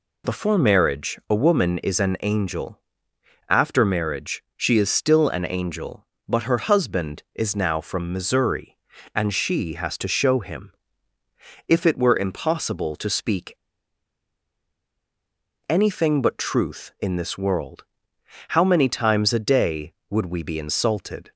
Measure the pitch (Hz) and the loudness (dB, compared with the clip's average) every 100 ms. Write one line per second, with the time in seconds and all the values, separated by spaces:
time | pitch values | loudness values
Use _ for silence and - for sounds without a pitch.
0 | _ _ - - 202 208 120 98 80 71 | _ _ -6 -2 2 4 6 6 4 0
1 | - - _ 107 147 156 87 87 95 92 | -8 -12 _ 2 4 4 2 0 -2 0
2 | 95 92 104 107 98 85 71 104 _ _ | 0 0 -2 0 -2 -4 -8 -12 _ _
3 | _ _ _ _ _ 104 147 - 104 90 | _ _ _ _ _ 0 2 2 4 2
4 | 80 71 76 - _ _ - 113 101 - | -2 -4 -8 -12 _ _ 2 2 2 0
5 | - 156 151 87 87 92 90 82 76 - | 4 4 4 0 -2 -2 -4 -6 -10 -10
6 | _ _ - 113 113 120 - 202 131 90 | _ _ -4 -4 0 -2 2 0 2 -4
7 | 78 78 _ - 107 104 87 80 - 90 | -4 -8 _ -6 -4 0 0 -2 -4 -6
8 | 85 92 90 131 120 73 - _ _ - | -4 -4 -2 0 0 -2 -8 _ _ -20
9 | - 107 104 98 - 175 85 80 85 - | -8 -2 -2 -2 -2 -2 -4 -4 -8 -6
10 | 95 - 135 127 98 69 - _ _ _ | -4 0 2 0 -4 -12 -12 _ _ _
11 | _ _ _ _ - - - 170 170 135 | _ _ _ _ -20 -20 0 2 2 2
12 | 123 - 98 - 156 165 - 87 82 76 | 2 4 0 -2 -2 -2 -4 -4 -4 -4
13 | - - - 98 - - _ _ _ _ | -4 -4 -2 -2 -4 -20 _ _ _ _
14 | _ _ _ _ _ _ _ _ _ _ | _ _ _ _ _ _ _ _ _ _
15 | _ _ _ _ _ _ - 170 214 - | _ _ _ _ _ _ -2 2 2 2
16 | 160 147 117 - - 131 80 - - _ | 2 2 2 -2 -2 0 0 -6 -18 _
17 | 98 90 85 - 98 90 69 85 _ _ | -2 -2 -4 -4 -2 -2 -4 -14 _ _
18 | _ _ _ - - 160 185 175 131 - | _ _ _ -20 -2 2 4 4 2 2
19 | 113 107 104 117 110 135 95 78 76 _ | 2 2 2 -2 2 2 2 -2 -10 _
20 | _ 104 90 87 78 78 76 - 117 107 | _ -4 -2 -4 -4 -6 -4 -2 0 -2
21 | - 78 - | -6 -12 -12